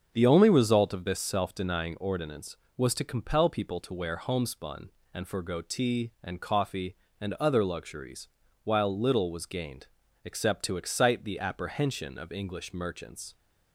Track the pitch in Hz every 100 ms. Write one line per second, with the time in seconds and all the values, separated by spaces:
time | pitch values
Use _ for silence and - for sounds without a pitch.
0 | _ 117 120 160 220 160 107 107 101 95
1 | 90 95 - 98 90 - 92 85 82 82
2 | 98 92 78 76 - - _ - 123 -
3 | 143 120 - 151 170 - 98 87 - 90
4 | 85 82 - 127 120 - 78 71 - _
5 | _ 90 90 98 87 85 85 - 123 120
6 | 117 _ - 90 - 104 95 95 92 -
7 | _ _ 104 - 151 127 95 85 - 76
8 | 65 - - _ _ _ - 107 101 98
9 | 123 123 90 85 - 90 78 65 - _
10 | _ _ - - 110 98 - 90 - -
11 | 123 117 - 92 95 - - - 143 -
12 | 71 65 82 87 98 87 - 90 87 -
13 | 57 - - _ _ _ _